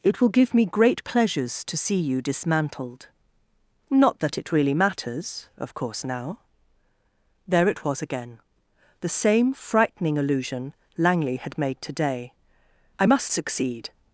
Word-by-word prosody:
It 200 - +2
will 245 - +5
give 255 0 +4
me 230 -1 +6
great 225 +6 +3
pleasures 180 - 0
to 165 - -5
see 195 +4 0
you 130 -6 -1
dismantled. 140 -3 -3 0.8
Not 270 -2 +5
that 155 -2 -2
it - - -7
really 145 -3 +3
matters, 180 -8 -2
of - - -9
course 115 -4 -6
now." 130 - -7 1.1
There 175 0 +4
it 210 - -1
was 145 -2 -3
again. 120 -6 -8 0.6
The 175 - -3
same 230 +8 +3
frightening 215 - +1
allusion 135 -1 -2 0.2
Langley 165 -7 +2
had 120 - -11
made 135 -4 -3
today. 135 -5 -4 0.6
I - - +3
must - - +4
succeed! 120 -3 -3
150 Hz, 140 wpm, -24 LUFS, 130-195 Hz, 1.1 s, me